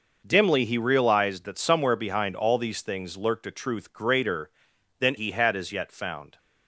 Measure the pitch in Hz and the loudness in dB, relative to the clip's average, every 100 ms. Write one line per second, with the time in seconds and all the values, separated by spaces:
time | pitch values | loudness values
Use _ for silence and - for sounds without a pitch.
0 | _ _ 98 190 208 139 113 120 117 135 | _ _ 2 4 6 4 2 0 2 2
1 | 120 104 101 95 101 95 - 165 135 113 | 4 4 2 -4 -10 -6 2 2 2 0
2 | 107 101 101 - 110 120 117 101 - 95 | -2 -2 -2 -2 0 0 -2 -6 -6 -6
3 | 92 92 110 113 98 - 135 110 - - | -8 -4 -2 -2 -6 -8 -6 -6 -8 -6
4 | 110 131 113 85 76 _ _ _ _ _ | 0 0 0 -4 -8 _ _ _ _ _
5 | 127 131 107 98 117 98 87 98 85 - | -2 -2 -6 0 0 0 -6 -8 -8 -8
6 | 95 76 73 _ _ _ | -10 -8 -14 _ _ _